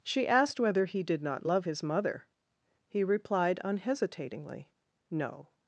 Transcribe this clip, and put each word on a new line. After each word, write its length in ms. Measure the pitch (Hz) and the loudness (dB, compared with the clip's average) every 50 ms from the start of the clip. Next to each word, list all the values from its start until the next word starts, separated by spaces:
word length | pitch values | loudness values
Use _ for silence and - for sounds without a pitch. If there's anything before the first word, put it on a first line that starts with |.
| _ | _
She 240 | - - 269 254 | -2 0 0 2
asked 320 | - 240 254 277 285 - - | 4 4 4 4 4 2 2
whether 260 | 240 214 190 190 190 | 2 2 4 2 2
he 180 | 175 - 196 180 | 2 -2 -4 0
did 180 | 165 170 151 | 0 0 0
not 240 | 147 147 135 - - | 0 -4 -4 -2 0
love 220 | 160 175 196 180 | 2 2 2 2
his 180 | 175 151 - | 0 -4 -4
mother. 440 | - 151 151 185 208 151 - - - _ _ _ _ _ _ _ _ _ _ _ _ _ | -4 0 0 0 0 0 -4 -6 -12 _ _ _ _ _ _ _ _ _ _ _ _ _
He 140 | - 208 | -2 0
replied 580 | 196 185 202 208 - - 208 185 175 175 185 - - | 2 2 2 0 0 0 2 2 4 2 2 0 -2
unhesitatingly, 1040 | 196 202 196 - 240 277 285 220 180 - - 143 123 110 151 147 - 123 - 143 _ _ _ _ _ _ _ _ _ | -4 -4 -2 -2 -2 0 0 0 -2 -2 -8 -10 -8 -8 -10 -10 -10 -12 -12 -14 _ _ _ _ _ _ _ _ _
"No." 380 | 170 156 143 120 135 139 147 _ _ _ _ | -4 -2 -2 -4 -6 -12 -18 _ _ _ _